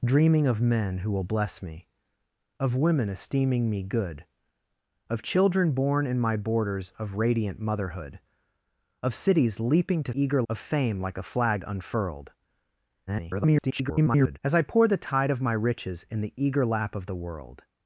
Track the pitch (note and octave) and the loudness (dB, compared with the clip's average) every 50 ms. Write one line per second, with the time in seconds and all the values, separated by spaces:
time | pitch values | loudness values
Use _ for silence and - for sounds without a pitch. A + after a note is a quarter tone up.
0 | - A#2+ C3 D3 D#3+ E3 D#3+ D#3 D3 C3+ A2+ G#2+ A#2+ A#2+ A#2 A2+ G#2 F#2+ F#2 F#2 | 0 2 4 4 6 6 6 4 4 2 2 2 2 2 2 2 0 -2 -2 -2
1 | F#2 G#2+ G2+ G2 F#2 F#2 G#2+ G#2+ G#2+ G2+ - - G2+ E2 D#2+ D#2+ _ _ _ _ | -2 -2 -2 -2 -2 -2 0 -2 0 -2 -4 -8 -8 -10 -10 -12 _ _ _ _
2 | _ _ _ _ _ _ _ _ _ _ _ _ C3+ B2+ A#2+ B2+ D3 E3+ E3 C#3+ | _ _ _ _ _ _ _ _ _ _ _ _ -2 -2 0 2 2 2 2 2
3 | A2+ G2+ F#2+ - - - - C#3 C3+ C3 B2+ B2 A#2+ A2+ G#2+ G2 F#2+ F#2+ B2 A#2 | 0 -2 -4 -6 -8 -4 0 0 2 2 2 0 0 0 -2 -2 -4 -2 -2 -2
4 | G2+ F2 D#2 D2+ - _ _ _ _ _ _ _ _ _ _ _ _ _ _ _ | -2 -2 -6 -10 -14 _ _ _ _ _ _ _ _ _ _ _ _ _ _ _
5 | _ _ A#2+ A2+ - - - F#3 F#3+ G3 F3 F#3+ F3+ E3 C3+ C3 C3+ C#3 C#3+ C#3+ | _ _ -6 -6 -6 -2 0 2 2 2 2 2 0 2 0 0 0 0 0 0
6 | C#3+ B2+ B2+ B2 A#2 A2+ A2+ G#2+ G2+ A2+ A2+ A2+ A2 G2+ G2 F#2+ F#2+ - _ - | 0 0 0 0 0 0 0 -2 -2 0 0 0 0 0 -2 -4 -6 -10 _ -10
7 | A2 G2+ G2 G2+ A2 A#2+ A#2+ A2+ G#2+ G2+ - - A2 G#2+ G#2+ G#2 G2 F2+ D#2+ F#2 | -8 -6 -2 0 0 2 2 0 -2 -2 -4 -4 -4 -4 -2 -2 -4 -4 -6 -8
8 | D#2 C#2 E2+ G2 _ _ _ _ _ _ _ _ _ _ _ _ _ _ _ _ | -10 -10 -14 -18 _ _ _ _ _ _ _ _ _ _ _ _ _ _ _ _
9 | - B2+ A#2 - - F#3+ F#3 E3+ B2+ A2+ G#2 - A2+ A#2+ C#3+ F3 F3 - F3+ E3 | -4 -4 -2 0 0 2 2 2 2 2 0 -2 0 2 2 2 2 0 -2 -2
10 | C#3 - A2+ C3+ C#3+ C3 C#3+ C3+ A#2 - A2+ - - - D#3 D3 C3+ A#2 G#2 F#2 | -2 -4 -2 -2 -2 0 0 -2 0 -2 -4 -8 -4 -4 -2 0 0 0 -2 -2
11 | F#2+ F#2+ - F#2 F2+ - - B2 A#2+ A#2 G#2+ G2+ - - G2+ F#2+ - - - A2+ | -4 -4 -6 -8 -10 -6 -2 0 0 0 0 -2 -2 -6 -6 -6 -6 -4 -2 -2
12 | G2+ F2+ D#2 C#2+ C#2+ - _ _ _ _ _ _ _ _ _ _ _ _ _ _ | -2 -2 -4 -8 -14 -18 _ _ _ _ _ _ _ _ _ _ _ _ _ _
13 | _ - G2+ G#2+ E2 E3+ F2+ - - D#3 D#3 D3 - C3+ - - C3 B2 D#2+ - | _ -6 -4 -4 -4 -6 -6 0 2 2 2 2 2 -2 2 2 2 4 4 4
14 | D#3 D3 - C#3+ C3+ - C#2 - - C#3+ D#3 E3+ D#3 - - A3+ A3+ A3 G#3 - | 4 6 6 4 4 4 0 -2 0 4 4 4 2 4 4 4 6 6 4 0
15 | - - C#3 C3+ C3+ C#3 C#3 A#2+ C3 A#2+ A2+ G#2+ G#2+ A#2+ A#2 - - F#2 F2+ E2+ | 0 -2 0 0 2 2 0 0 2 0 2 2 2 0 0 0 -4 -8 -8 -8
16 | - _ A2 G#2+ G#2 G#2 _ - C#3 C#3 C3+ C#3+ B2+ A2+ A2+ G#2+ G#2+ G#2 - G2+ | -8 _ -4 -4 -4 -4 _ -2 -2 0 2 2 0 2 0 0 -2 -4 -4 -6
17 | F#2 F#2 F#2+ F2 E2+ F2 E2 D#2 C2 A#1+ B1+ - _ _ _ _ _ | -6 -6 -6 -6 -6 -6 -8 -8 -10 -14 -18 -20 _ _ _ _ _